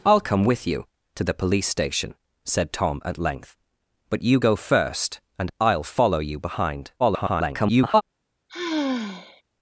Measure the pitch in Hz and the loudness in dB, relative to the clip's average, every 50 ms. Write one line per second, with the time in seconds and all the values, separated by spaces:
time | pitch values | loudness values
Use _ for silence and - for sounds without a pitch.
0 | _ 196 208 208 - - 107 98 98 120 123 - - 87 76 65 - _ _ _ | _ 6 4 4 4 2 2 4 4 4 2 2 0 -4 -4 -4 -6 _ _ _
1 | _ _ _ - 104 - - - 95 90 98 101 92 - - - 78 69 - - | _ _ _ -4 -2 -2 -2 -2 0 0 0 0 0 -2 -2 -2 -2 -2 -2 -4
2 | - - - _ _ _ _ _ _ - - - 85 - - - 95 80 71 71 | -6 -6 -12 _ _ _ _ _ _ -4 -2 -2 -2 -2 -2 -2 -2 -2 -2 -4
3 | - - 82 - 82 80 69 65 - - _ _ _ _ _ _ _ _ _ _ | -6 -8 -6 -2 -2 -4 -4 -4 -14 -20 _ _ _ _ _ _ _ _ _ _
4 | _ _ 110 98 - 117 131 131 120 113 107 - - - 143 110 78 65 - - | _ _ -6 -2 2 2 2 4 4 2 2 2 0 2 2 2 2 0 -4 -6
5 | - - - - _ _ _ - 95 87 _ _ 110 113 101 78 76 - - - | -8 -8 -10 -14 _ _ _ -6 -6 -6 _ _ 2 2 2 0 -2 -4 0 2
6 | 123 107 90 76 78 76 76 76 - 87 - - 95 78 73 69 69 - _ _ | 2 4 2 0 -2 -4 -8 -8 -8 -8 -4 -2 -2 -2 -4 -6 -12 -16 _ _
7 | 127 113 95 - - 92 101 82 82 76 67 - 110 104 113 127 127 - - 214 | 0 0 2 0 -2 -2 0 0 0 -2 -2 0 0 2 4 2 2 4 2 2
8 | - _ _ _ _ _ _ _ _ _ - 339 349 339 320 311 285 269 254 240 | 2 _ _ _ _ _ _ _ _ _ -12 -8 -6 -4 -2 -2 -2 -2 -2 -4
9 | 220 202 190 180 - - - _ _ _ _ _ | -4 -8 -10 -14 -18 -20 -20 _ _ _ _ _